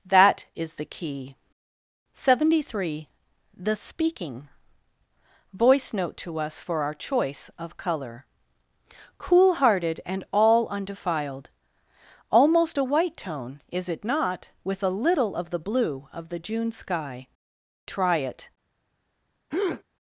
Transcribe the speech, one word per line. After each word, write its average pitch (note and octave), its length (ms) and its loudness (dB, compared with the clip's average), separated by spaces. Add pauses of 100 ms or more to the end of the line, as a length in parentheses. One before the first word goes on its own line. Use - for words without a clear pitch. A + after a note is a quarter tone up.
That F#3+ 400 4 (100)
is D#3+ 200 -6
the D3+ 100 -6
key C#3 520 -10 (720)
seventy D4+ 560 2
three D#3 400 -4 (440)
THE G3+ 220 -4
SPEAKING D3+ 760 -6 (1040)
VOICE B3+ 400 4
note F#3+ 260 -2
to D#3+ 200 -6
us D#3 220 -6
for D#3+ 220 -2
our D3 120 -2
choice D#3 640 -4
of E3 180 -10
color C3+ 480 -4 (920)
"cool F4+ 360 6
hearted F#3+ 520 2
and F#3 260 -4
all A3 360 4
undefiled." E3+ 840 -6 (800)
Almost D#4+ 480 6
a C4+ 80 2
white D4+ 320 0
tone, C#3+ 540 -8
is F3+ 180 -4
it E3 160 -4
not? A3+ 460 -4 (120)
With F#3+ 200 -4
a F#3 80 0
little A#3 440 0
of E3+ 140 -4
the E3+ 100 -4
blue D#3+ 540 -2
of E3 160 -10
the E3+ 120 -6
June A3+ 300 -4
sky? C#3+ 580 -8 (580)
Try F3+ 320 0
it. - 320 -6 (1600)